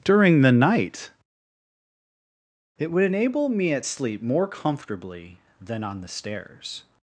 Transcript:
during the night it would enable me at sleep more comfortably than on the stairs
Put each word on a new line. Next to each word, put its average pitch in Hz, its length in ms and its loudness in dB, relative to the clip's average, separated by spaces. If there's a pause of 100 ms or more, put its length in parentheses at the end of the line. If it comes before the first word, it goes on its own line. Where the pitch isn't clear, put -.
during 190 380 6
the 131 100 6
night 127 600 2 (1700)
it 156 140 -4
would 180 120 0
enable 240 460 -2
me 190 240 0
at 131 120 -4
sleep 107 380 -6
more 139 260 -2
comfortably 92 920 -8 (220)
than 110 220 -8
on 98 180 -8
the 90 60 -14
stairs - 760 -14 (200)